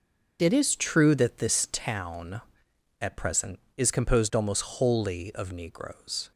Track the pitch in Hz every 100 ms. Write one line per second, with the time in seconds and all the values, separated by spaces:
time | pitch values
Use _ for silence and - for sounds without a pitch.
0 | _ _ _ _ 170 262 277 - - 165
1 | 151 143 120 - 113 - - - - 104
2 | 87 85 85 104 - _ _ _ _ _
3 | 98 - 95 87 101 98 _ - 123 -
4 | 117 123 110 117 104 101 - - 127 117
5 | 101 87 92 - 92 87 82 - - -
6 | - - -